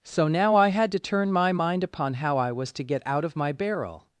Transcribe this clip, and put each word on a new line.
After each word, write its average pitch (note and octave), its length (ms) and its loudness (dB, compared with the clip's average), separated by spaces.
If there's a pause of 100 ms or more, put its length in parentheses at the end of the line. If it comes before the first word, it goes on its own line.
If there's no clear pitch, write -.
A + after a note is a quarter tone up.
So - 240 0
now F#3+ 280 2
I G3+ 140 6
had G#3 240 0
to G3 60 -2
turn G3 320 0
my F#3 200 2
mind F3 320 0
upon C#3+ 320 -4
how C#3+ 220 0
I B2 140 0
was B2+ 220 -6
to D3 100 -8
get C3 220 -2
out C#3+ 180 0
of E3 120 -6
my D3 160 -2
barrel. C#3 560 -6 (120)